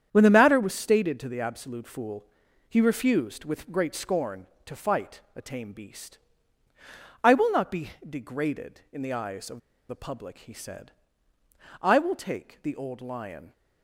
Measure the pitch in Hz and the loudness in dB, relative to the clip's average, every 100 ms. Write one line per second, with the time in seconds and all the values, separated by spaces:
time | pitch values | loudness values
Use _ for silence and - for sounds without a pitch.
0 | _ 208 214 214 277 269 190 - - 220 | _ 6 8 10 8 6 2 -6 2 2
1 | 175 127 127 120 117 117 135 120 117 - | 2 -4 -6 -4 -6 -6 -10 -10 -10 -10
2 | 110 104 _ _ _ _ _ 226 226 - | -8 -10 _ _ _ _ _ 2 2 2
3 | 254 214 110 - 151 151 - 180 165 - | 2 2 0 -10 -8 -8 -4 -4 -4 -6
4 | - 180 120 95 90 _ - 135 - 175 | -4 -2 -2 -8 -16 _ -18 -8 -2 -2
5 | 92 - _ - - 131 107 101 101 - | -4 -20 _ -20 -12 -12 -12 -14 -16 -18
6 | - _ _ _ _ _ _ _ - - | -20 _ _ _ _ _ _ _ -20 -20
7 | - - 226 262 466 359 190 180 143 - | -20 2 4 6 4 2 -2 -6 -8 -14
8 | - 143 113 131 151 131 127 - _ 143 | -12 -12 -10 -4 -4 -4 -12 -18 _ -10
9 | 131 123 104 95 - 123 _ _ - 123 | -6 -6 -6 -10 -12 -16 _ _ -16 -14
10 | - 123 95 - - 110 - 95 - _ | -12 -12 -12 -16 -20 -16 -14 -16 -18 _
11 | _ _ _ _ _ _ - - 180 262 | _ _ _ _ _ _ -20 -4 4 4
12 | 339 381 - 117 - _ 151 123 135 120 | 4 -6 -6 -8 -8 _ -8 -8 -10 -10
13 | 127 123 104 80 85 _ _ _ | -10 -10 -10 -14 -18 _ _ _